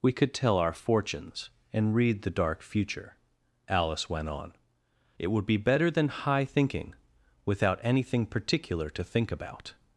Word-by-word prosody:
"We 130 0 +5
could 140 0 +2
tell 115 -7 +3
our 85 -2 +2
fortunes, 110 -4 -2 0.2
and 110 0 +2
read 115 -3 +3
the - - -2
dark 80 +1 -1
future," 105 -1 -4 0.5
Alice 85 -4 +1
went 80 -2 -4
on. 70 -2 -9 0.7
"It 85 - -2
would 105 0 0
be 110 -1 +3
better 135 +11 +4
than 160 -2 +3
high 140 0 +1
thinking 135 0 0 0.5
without 100 -2 +1
anything 125 -2 +1
particular 80 -4 -2
to 90 - -6
think 115 +4 -1
about." - - -9
110 Hz, 155 wpm, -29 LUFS, 90-130 Hz, 0.7 s, We